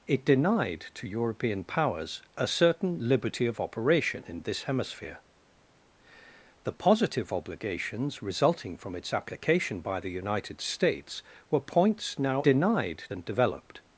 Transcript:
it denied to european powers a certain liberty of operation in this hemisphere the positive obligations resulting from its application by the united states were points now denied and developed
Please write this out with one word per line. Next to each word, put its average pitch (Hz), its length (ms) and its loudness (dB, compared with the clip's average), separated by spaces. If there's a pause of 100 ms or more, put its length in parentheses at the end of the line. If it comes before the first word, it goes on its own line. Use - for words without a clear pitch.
it 135 180 2
denied 139 600 4 (100)
to - 120 -10
european 110 560 -2
powers 101 580 -2 (140)
a 131 120 0
certain 170 600 2
liberty 123 380 2
of 117 140 -2
operation 113 680 0
in 85 140 -8
this - 220 -6
hemisphere - 580 -6 (1400)
the - 80 -2
positive 185 640 2
obligations 98 880 -6
resulting 104 560 0
from 92 180 -10
its 87 200 -6
application 117 680 -2
by 95 200 -4
the 95 100 -6
united 98 500 -4
states - 600 -2 (280)
were 147 100 2
points 208 580 2
now 135 240 0
denied 139 680 4
and 92 140 -8
developed 104 580 0 (160)